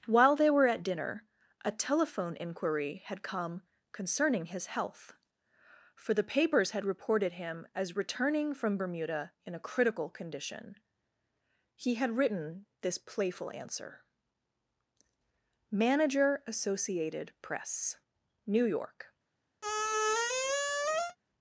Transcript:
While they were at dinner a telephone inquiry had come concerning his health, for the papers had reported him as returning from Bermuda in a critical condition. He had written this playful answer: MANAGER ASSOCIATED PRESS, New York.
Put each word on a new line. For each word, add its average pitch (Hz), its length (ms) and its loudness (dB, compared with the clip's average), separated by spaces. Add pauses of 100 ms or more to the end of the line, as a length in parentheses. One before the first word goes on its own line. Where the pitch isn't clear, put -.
While 247 280 8
they 302 140 6
were 285 180 6
at 185 160 0
dinner 180 420 -4 (380)
a - 80 0
telephone 214 680 0
inquiry 156 680 -4
had - 160 -8
come 175 400 -6 (300)
concerning 214 540 0
his 175 200 -8
health, - 480 -6 (800)
for - 220 -2
the 208 160 0
papers 302 400 4
had 202 140 -4
reported 196 480 0
him 165 420 -8
as 180 200 -4
returning 294 600 0
from 208 220 0
Bermuda 165 540 -4 (140)
in 180 80 -8
a 165 60 -8
critical 220 500 0
condition. - 640 -10 (1000)
He 247 200 -2
had 226 220 -2
written 196 480 0 (160)
this 180 160 -2
playful - 540 -4
answer: - 540 -12 (1600)
MANAGER 277 760 4
ASSOCIATED 180 840 -4 (100)
PRESS, - 560 -6 (480)
New 220 180 2
York. - 480 -4 (2250)